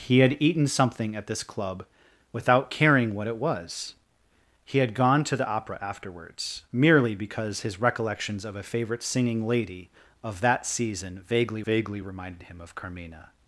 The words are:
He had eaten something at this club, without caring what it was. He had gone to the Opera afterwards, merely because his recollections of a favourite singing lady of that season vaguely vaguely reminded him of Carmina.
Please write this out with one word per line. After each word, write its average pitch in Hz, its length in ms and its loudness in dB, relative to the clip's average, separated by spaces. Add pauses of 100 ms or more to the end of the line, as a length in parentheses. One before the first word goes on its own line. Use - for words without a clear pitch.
He 127 180 6
had 131 200 6
eaten 151 280 2
something 117 480 0
at 104 120 -8
this 110 160 -6
club, 95 420 -8 (480)
without 127 380 4
caring 131 420 4
what 104 140 -4
it 117 100 -4
was. 110 560 -6 (720)
He - 140 0
had 120 160 2
gone 131 300 4
to 139 120 -2
the 120 100 -2
Opera 110 320 -6
afterwards, 92 840 -12 (100)
merely 131 400 6
because 104 480 -6
his 98 180 -6
recollections 107 640 -2
of 107 120 -10
a 101 80 -10
favourite 117 400 -4
singing 117 420 0
lady 101 460 -2 (320)
of 104 180 -8
that 123 240 2
season 95 600 -6
vaguely 117 360 0
vaguely 104 360 0
reminded 92 440 -12
him 87 180 -16
of 85 120 -16
Carmina. 85 560 -12 (180)